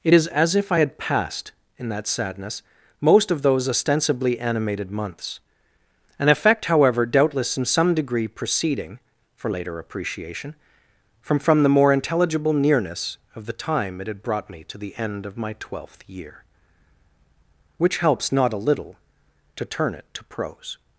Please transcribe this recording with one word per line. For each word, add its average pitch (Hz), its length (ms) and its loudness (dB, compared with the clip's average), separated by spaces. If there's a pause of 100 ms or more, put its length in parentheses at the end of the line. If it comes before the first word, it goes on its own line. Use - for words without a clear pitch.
It 165 120 6
is 165 160 6
as 165 260 0
if 202 160 0
I 170 80 2
had 151 220 0
passed - 540 -4 (260)
in 123 100 -6
that 104 180 -4
sadness 98 560 -6 (380)
most 185 300 6
of 147 120 0
those 131 260 4
ostensibly 127 680 0
animated 107 520 -2
months; 101 500 -8 (800)
an 143 100 2
effect 214 380 4
however 131 400 4
doubtless 139 500 2
in 131 80 -2
some 170 300 2
degree 123 340 -2
proceeding, 110 680 -4 (360)
for - 160 -4
later 87 300 -4
appreciation, 90 760 -10 (640)
from 147 180 0
from 151 240 4
the 143 60 6
more 139 240 6
intelligible 156 600 0
nearness 139 680 0 (180)
of 110 80 -12
the 110 80 -8
time 98 480 -4
it 98 80 -8
had 101 120 -10
brought 107 280 -4
me 82 160 -16
to - 120 -16
the 101 200 -10
end 104 280 -6
of 101 120 -10
my 110 240 -6
twelfth - 480 -12
year; 87 340 -14 (1300)
which 175 220 0
helps 151 340 0
not 131 200 2
a 104 120 -6
little 92 340 -2 (560)
to - 100 -6
turn 123 300 -4
it - 180 -18
to - 120 -16
prose. - 520 -10 (220)